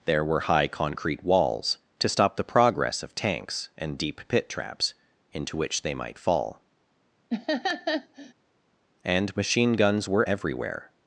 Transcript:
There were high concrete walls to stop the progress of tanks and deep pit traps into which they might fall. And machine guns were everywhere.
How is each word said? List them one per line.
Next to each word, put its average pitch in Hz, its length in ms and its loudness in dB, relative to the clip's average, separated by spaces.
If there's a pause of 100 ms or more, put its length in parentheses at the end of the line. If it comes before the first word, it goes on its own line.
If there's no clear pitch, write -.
There 78 200 4
were 78 160 2
high 76 280 4
concrete 76 540 -4
walls 85 560 2 (200)
to 110 100 0
stop - 280 2
the 98 80 -4
progress 87 580 2
of - 120 -14
tanks - 640 -4
and 73 220 -6
deep 76 300 -4
pit - 200 2
traps - 460 -4 (380)
into 76 240 -6
which 78 260 -2
they 76 120 -2
might 62 240 -8
fall. 69 440 0 (2500)
And 95 320 0
machine 120 380 2
guns 104 360 2
were 98 200 2
everywhere. 87 680 -4 (140)